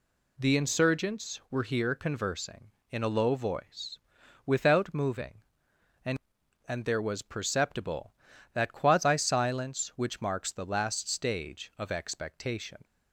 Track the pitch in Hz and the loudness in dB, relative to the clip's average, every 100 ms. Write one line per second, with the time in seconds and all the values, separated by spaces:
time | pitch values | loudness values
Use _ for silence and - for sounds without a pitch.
0 | _ _ _ - 131 143 143 - 165 160 | _ _ _ -2 2 2 2 4 4 4
1 | 196 220 - - _ 131 120 127 117 139 | -2 -4 -10 -12 _ -4 0 0 0 -2
2 | 165 143 101 87 - - - _ _ 117 | -4 -2 -2 -4 -10 -14 -20 _ _ -4
3 | 113 110 113 135 113 87 - - - - | 0 2 2 2 -2 -4 -8 -14 -14 -14
4 | _ _ - - - 135 151 160 196 151 | _ _ -20 -12 0 4 6 4 2 -2
5 | 139 123 69 - _ _ _ _ _ _ | -2 -2 -10 -14 _ _ _ _ _ _
6 | 127 131 _ _ _ _ - 123 117 113 | -6 -6 _ _ _ _ -8 -4 0 0
7 | 107 101 - 110 95 135 147 - 92 76 | 0 -4 -6 -6 -2 0 0 -2 -4 -6
8 | - _ _ - - 120 117 - 143 175 | -8 _ _ -20 -8 -2 -2 4 6 6
9 | 147 151 - 127 123 127 131 - - - | 6 4 2 2 2 0 -6 -6 -6 -2
10 | 120 - 104 95 - - 92 101 107 - | -4 -2 -4 -2 -4 -8 -2 0 0 -2
11 | - - 127 95 73 69 - - 104 87 | -4 -2 -2 -2 -6 -12 -16 -10 -4 -4
12 | - - 80 _ 123 117 - - - _ | -6 -8 -10 _ -6 -6 -8 -16 -20 _
13 | _ | _